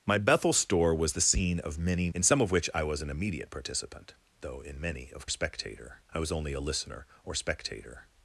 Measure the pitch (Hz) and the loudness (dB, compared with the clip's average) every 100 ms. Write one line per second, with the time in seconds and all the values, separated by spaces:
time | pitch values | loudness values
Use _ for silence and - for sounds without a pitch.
0 | - 104 104 156 170 - - 90 85 80 | 4 4 6 6 6 2 4 4 6 4
1 | 80 95 - - 90 87 - 76 87 87 | 0 2 2 4 2 0 -4 -2 0 0
2 | 87 87 - 143 104 90 - 82 76 73 | 0 2 4 4 6 4 2 -2 -2 -2
3 | 76 73 104 65 - - - - - - | -4 -4 -4 -4 -8 -10 -6 -8 -8 -14
4 | - - _ _ 73 67 73 69 85 69 | -18 -20 _ _ -10 -10 -10 -6 -6 -6
5 | 64 - - - 80 - - 50 60 - | -12 -14 -8 -4 -4 -4 -10 -12 -16 -20
6 | _ 82 80 80 73 69 71 73 - - | _ -4 -2 -2 -2 -2 -2 -4 -6 -12
7 | - - - - - - - 52 58 60 | -16 -16 -8 -4 -2 -4 -6 -10 -14 -18
8 | - _ | -20 _